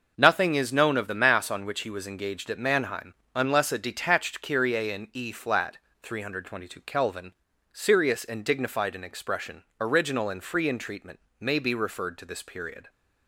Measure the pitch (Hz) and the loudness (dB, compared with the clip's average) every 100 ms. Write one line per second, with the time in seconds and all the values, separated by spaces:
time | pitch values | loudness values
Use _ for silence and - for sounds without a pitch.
0 | _ - 143 170 185 143 123 135 151 131 | _ 6 6 8 2 2 2 4 4 4
1 | 107 104 127 113 - 101 98 101 113 101 | -2 4 6 6 2 -6 -4 -6 -6 -8
2 | 95 98 98 95 - 107 127 139 110 98 | -8 -6 -6 -6 -8 -4 0 0 0 -10
3 | - _ _ 127 131 143 143 123 120 - | -12 _ _ -2 4 4 2 -2 -4 -4
4 | - 170 - - - 139 127 113 107 101 | 2 2 2 -10 -2 2 2 2 -2 -4
5 | 110 127 120 - 117 104 87 - _ _ | -8 -8 -10 -8 2 2 2 -8 _ _
6 | - 113 101 95 95 98 90 - - 143 | -8 -8 -6 -8 -8 -12 -12 -16 -4 0
7 | 123 90 90 _ _ _ _ - - 202 | 0 -2 -14 _ _ _ _ -4 4 6
8 | 147 117 - 113 107 139 123 117 101 92 | 6 0 -4 -4 -2 0 0 -2 -2 -4
9 | 90 - - 95 - 82 _ _ 113 156 | -12 -10 -6 -6 -6 -14 _ _ 2 2
10 | 147 131 104 92 - 175 156 120 - 101 | 2 -2 -2 -4 -4 -2 -2 -2 -6 -10
11 | - - _ _ 113 151 131 120 104 - | -12 -20 _ _ -2 0 0 0 -2 -2
12 | 90 82 90 90 - 90 85 - - _ | -6 -8 -12 -12 -12 -10 -10 -12 -20 _
13 | _ _ | _ _